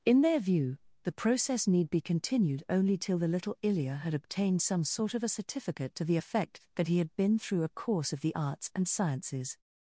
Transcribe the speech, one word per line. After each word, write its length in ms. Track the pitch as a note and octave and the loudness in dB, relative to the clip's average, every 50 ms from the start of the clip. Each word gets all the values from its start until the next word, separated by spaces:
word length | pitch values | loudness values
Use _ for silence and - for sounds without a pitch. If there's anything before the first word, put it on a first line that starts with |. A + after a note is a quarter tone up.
| _ | _
In 180 | A3+ A#3+ C4+ | 6 6 8
their 180 | C#4+ E4 E4 D4 | 6 6 4 2
view 380 | F#3+ F#3 F#3 E3 C3+ B2+ C3+ - _ - - _ _ | 2 2 2 2 2 0 -4 -8 _ -20 -20 _ _
the 80 | F#3 | -8
process 560 | - - - A3 B3 B3+ - - C4 A3 - | -8 -2 0 0 2 2 0 -2 -2 0 2
need 240 | G#3 F3+ F3 E3+ D3+ | 4 4 4 2 2
be 100 | - E3 | 0 -2
continued 640 | - - E3+ E3 - - C4 B3+ G3+ D3+ C3+ C#3+ - - | 0 0 -2 -2 0 0 0 2 2 2 0 -2 -4 -2
only 280 | F#3 F#3+ F#3+ G3 G3+ | 0 2 2 2 0
till 220 | F#3 - - F#3 F3 | 0 0 -2 0 0
the 80 | E3+ | 0
little 280 | E3 E3+ F3+ - G#3 G3+ _ | 0 0 -2 -2 -6 -6 _
Ilya 360 | - G#3 G3+ E3+ C#3 C3 C#3 | -2 0 0 0 0 -2 -4
had 180 | D3 D#3 E3 D#3 | -4 -4 -2 -4
obtained 460 | D3 - _ - F#3+ G3+ F#3+ F#3 F3 | -4 -4 _ -4 0 0 2 2 0
some 220 | - - G3 F3 D#3 | 0 0 0 0 0
sort 300 | - - - A3 G#3 - | -2 -2 -2 -2 -2 -2
of 100 | A#3 A#3 | -2 -4
a 60 | A3+ | -4
certificate 640 | - - G3 - - C#4 - - D#3 - C3+ C3 _ | -4 -6 -8 -8 -8 -6 -6 -6 -4 -4 -6 -6 _
to 80 | - E3 | -4 0
the 140 | D#3 E3+ | 0 0
effect 520 | E3 - - - A3 - - - - _ _ _ | 0 0 -2 -2 -2 -2 -2 -8 -20 _ _ _
that 120 | - E3+ | -4 0
he 120 | D#3+ F3 F3 | 2 2 0
had 140 | E3+ D#3+ _ | 0 0 _
been 200 | - G3 G3+ A3 | 0 2 2 2
through' 260 | A3 - - G3+ E3+ D#3+ | 0 0 -2 0 0 0
a 40 | |
course 460 | D#3+ _ - - - A3 E3+ C#3+ - D#3 | -2 _ -6 -2 -2 0 0 0 -2 -4
of 80 | C#3 | -2
the 120 | - D#3 - | -2 -2 -2
arts 340 | E3 D3+ C#3 C#3+ - - - _ | 0 -4 -4 -4 -6 -10 -8 _
and 120 | F#3+ F#3 | -2 -2
sciences." 680 | - - - G3 D#3 C#3 - - - C#3+ C3 C3 C3+ - _ _ _ _ _ | -2 0 0 0 0 -2 -4 -6 -6 -6 -6 -6 -6 -10 _ _ _ _ _